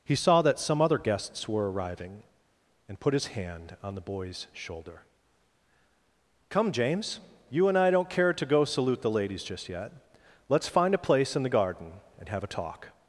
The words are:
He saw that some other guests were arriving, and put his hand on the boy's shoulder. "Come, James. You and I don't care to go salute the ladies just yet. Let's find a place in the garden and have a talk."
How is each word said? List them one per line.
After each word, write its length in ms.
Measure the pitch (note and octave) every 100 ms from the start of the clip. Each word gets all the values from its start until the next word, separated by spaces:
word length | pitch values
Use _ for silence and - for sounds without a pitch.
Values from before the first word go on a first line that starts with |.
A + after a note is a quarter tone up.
He 120 | -
saw 260 | C#3 - E3+
that 180 | D#3 C3+
some 220 | - D3+
other 160 | D#3+ D3
guests 500 | A2+ G2+ - - -
were 240 | G#2+ G2+
arriving, 520 | F#2+ F2+ F2+ F2+ G#2 - _ _ _ _ _ -
and 120 | G2
put 140 | -
his 140 | C#3 -
hand 480 | A2+ F2+ E2+ E2 -
on 140 | G2 G2
the 40 |
boy's 460 | F2+ G2 F#2 F2+ -
shoulder. 500 | - - E2 E2 E2+ _ _ _ _ _ _ _ _ _ _ _ _ _ _ _
"Come, 200 | F#3+ A3
James. 480 | B2 A#2+ F3+ G#3+ - - - _
You 180 | C3+ F#3+
and 100 | F#3+
I 120 | F#3
don't 200 | F3+ F3+
care 220 | - F3+
to 140 | E3+ C#3
go 180 | D3
salute 380 | D3 - B2+ B2
the 80 | A#2
ladies 340 | G#2+ G2+ F#2+
just 240 | - F#2+ -
yet. 240 | F2 - - _ - - _ -
Let's 200 | D3 -
find 260 | F3+ F3+
a 40 | G3
place 380 | - C3+ C3+ D3
in 60 |
the 80 | C3
garden 460 | A2+ F#2+ E2+ E2 F#2 - -
and 100 | D#2+
have 140 | G2+
a 40 | G2+
talk." 440 | - E2 - - _